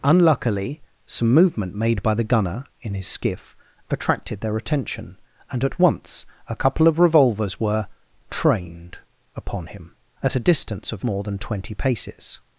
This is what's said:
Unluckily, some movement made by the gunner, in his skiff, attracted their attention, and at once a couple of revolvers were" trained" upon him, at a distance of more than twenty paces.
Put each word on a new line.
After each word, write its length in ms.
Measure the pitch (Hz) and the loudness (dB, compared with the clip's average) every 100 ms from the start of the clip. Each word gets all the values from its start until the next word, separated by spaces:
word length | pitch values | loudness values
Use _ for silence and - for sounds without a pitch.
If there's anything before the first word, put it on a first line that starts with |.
Unluckily, 760 | 139 180 165 151 117 101 101 151 - _ | 4 4 4 2 0 -2 -4 -8 -16 _
some 280 | - - 113 | -2 0 4
movement 420 | 139 185 - 92 | 4 4 0 -6
made 260 | 101 113 110 | -2 -2 0
by 120 | 113 | 0
the 100 | 107 | 0
gunner, 420 | 107 117 92 98 - _ | 2 0 0 -4 -10 _
in 120 | 110 | -8
his 140 | 98 98 | -4 0
skiff, 480 | - 110 90 - - _ _ _ | 0 0 -4 -12 -20 _ _ _
attracted 520 | 139 - 139 - 101 | -4 -2 -2 -4 -6
their 160 | 110 110 | -4 -2
attention, 640 | - 147 113 - 90 90 _ _ _ | -2 -2 -2 -8 -12 -16 _ _ _
and 120 | 127 | -4
at 140 | 131 - | -4 2
once 480 | 175 90 - - - _ - | 2 2 -2 -4 -4 _ -10
a 80 | |
couple 320 | 113 135 - 160 | -2 -2 4 2
of 100 | 156 | 4
revolvers 640 | 175 156 131 104 104 - | 4 6 4 2 -2 -2
were" 280 | 110 110 107 - _ _ _ | 0 -2 -4 -12 _ _ _
trained" 720 | - 160 107 85 85 87 - _ _ _ | 0 2 0 -4 -14 -16 -18 _ _ _
upon 320 | - - 98 | -8 -6 -6
him, 300 | 78 98 80 _ _ _ | -8 -12 -16 _ _ _
at 120 | - | -2
a 40 | 127 | 2
distance 540 | 113 170 - 98 - | 4 2 2 -4 -6
of 120 | 104 | -4
more 200 | 120 98 | -4 -4
than 140 | 101 98 | -4 -6
twenty 360 | - 101 - | -4 -6 -6
paces. 680 | - 135 123 - - - - _ | -2 0 0 -2 -4 -8 -8 _